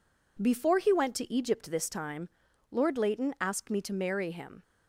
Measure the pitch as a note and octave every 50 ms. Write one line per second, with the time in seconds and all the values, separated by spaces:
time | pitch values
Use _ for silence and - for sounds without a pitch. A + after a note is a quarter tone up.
0 | _ _ _ _ _ _ _ - G3 A#3+ A#3+ - - D#4 F4+ F#4+ - G#4+ G4 E4+
1 | C#4 C4 - - B3 - A3 C4 B3 A#3+ A3 - - - E3+ D#3+ - - - G3
2 | D#3 D3+ D3 D3+ E3+ - _ _ _ _ _ _ _ _ - A#3 C#4 E4 C#4 B3
3 | G#3+ G#3 G#3+ A3 C4 C#4+ C4 _ F#3 F#3+ G3+ - _ - G#3+ G3+ F#3+ - G3+ F#3+
4 | F#3 F3+ F#3+ G3+ F#3+ E3 E3 E3+ C3+ - - - _ _ _ _ _